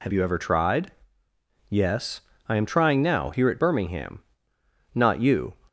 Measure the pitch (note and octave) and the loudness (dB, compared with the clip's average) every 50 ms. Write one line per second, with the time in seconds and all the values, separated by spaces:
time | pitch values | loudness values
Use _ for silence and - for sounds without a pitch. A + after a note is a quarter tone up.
0 | - G2 G2 F#2+ F#2 F2 F2+ E2 - - F2 E2 E2 F2+ G#2+ D3+ F#3+ - _ _ | -4 -2 0 0 0 0 0 -4 0 0 0 2 2 0 0 -2 -4 -6 _ _
1 | - _ _ _ _ _ _ _ _ _ _ _ _ _ G#2 G2+ G2 F2 G2 A#2+ | -20 _ _ _ _ _ _ _ _ _ _ _ _ _ -2 0 0 0 -2 -4
2 | - - - - _ _ _ _ _ - A2 G#2+ G#2+ - - E3+ D#3+ D#3 C#3+ C3+ | -6 -10 -12 -14 _ _ _ _ _ -4 -2 -2 -2 0 0 2 2 2 2 2
3 | C#3+ E3+ E3 G2 C2+ C#2 E2 - B2+ B2+ - C3 D#3 F3 E3+ A#2 F#2 E2+ F2+ D#2 | 2 0 0 -2 -4 -4 -2 0 0 0 2 0 0 0 0 -2 -2 -4 -6 -8
4 | A1+ G1+ G1+ - _ _ _ _ _ _ _ _ _ _ _ _ _ _ - A#2+ | -8 -10 -14 -18 _ _ _ _ _ _ _ _ _ _ _ _ _ _ 0 2
5 | A#2+ A2+ F2+ - A#2 C#3 C3 D#2+ B1 G#1+ - _ _ _ | 4 4 4 4 2 2 2 2 0 -6 -12 _ _ _